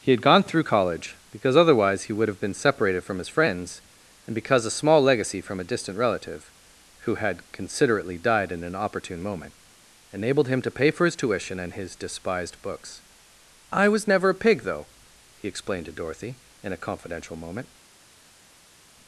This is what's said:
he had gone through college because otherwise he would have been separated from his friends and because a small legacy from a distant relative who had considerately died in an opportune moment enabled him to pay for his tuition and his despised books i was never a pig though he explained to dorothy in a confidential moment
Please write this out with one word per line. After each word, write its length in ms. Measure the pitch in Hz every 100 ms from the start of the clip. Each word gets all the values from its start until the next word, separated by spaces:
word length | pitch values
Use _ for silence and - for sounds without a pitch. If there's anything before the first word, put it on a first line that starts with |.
he 60 | -
had 140 | 123
gone 180 | 139 180
through 220 | 190 165
college 560 | 151 110 90 82 - - -
because 280 | 107 135 139
otherwise 460 | 170 123 98 98
he 100 | -
would 160 | 104 110
have 100 | 95
been 140 | 104
separated 500 | 92 139 - 107 90
from 160 | - 95
his 80 | 87
friends 540 | - 156 90 87 - - - - _
and 80 | -
because 320 | 110 - 135
a 60 | 110
small 300 | - 147 156
legacy 400 | 131 120 95 95
from 180 | - 98
a 60 |
distant 320 | 87 120 - 95
relative 560 | 120 90 - 78 - _ - - _ _
who 160 | -
had 360 | 95 107 87 -
considerately 640 | - 92 - 139 104 85 87
died 360 | 117 110 90
in 100 | 87
an 140 | 87 95
opportune 440 | 104 95 - 87
moment 320 | 98 92 69 _ - _ _ _ _
enabled 340 | 98 113 139 127
him 140 | 127
to 100 | 117
pay 200 | - 139
for 120 | -
his 140 | 175 -
tuition 420 | 127 92 - 92
and 140 | 87
his 240 | 87 90 -
despised 640 | 92 - 101 90 85 -
books 420 | 101 85 - - _ _ _ _ _ _ _
i 160 | - 208
was 180 | 214 208
never 220 | 190 190
a 60 |
pig 280 | 185 226 180
though 240 | 92 76 73 - - - _
he 140 | - 104
explained 380 | - - 92 80
to 40 |
dorothy 480 | 78 82 78 107 127 _ _
in 80 | 101
a 60 | 87
confidential 580 | - 92 - 85 -
moment 340 | 82 82 101 143 _ _ _ _ _ _ _ _ _ _ _ _ _